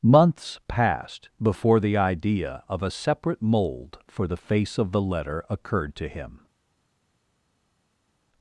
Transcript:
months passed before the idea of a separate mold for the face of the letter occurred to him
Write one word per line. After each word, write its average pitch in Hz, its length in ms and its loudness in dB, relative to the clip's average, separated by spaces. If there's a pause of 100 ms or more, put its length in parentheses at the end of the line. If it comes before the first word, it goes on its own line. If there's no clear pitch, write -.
months 151 640 4
passed - 600 -4 (100)
before 110 400 4
the 104 160 0
idea 92 720 -2
of 92 140 -6
a 95 80 -2
separate - 500 -4
mold 92 680 -2
for - 180 -4
the 87 120 -4
face 104 420 -2
of 101 120 -2
the 101 100 0
letter 82 460 -4
occurred 85 500 -6
to 80 100 -8
him 69 340 -14 (2000)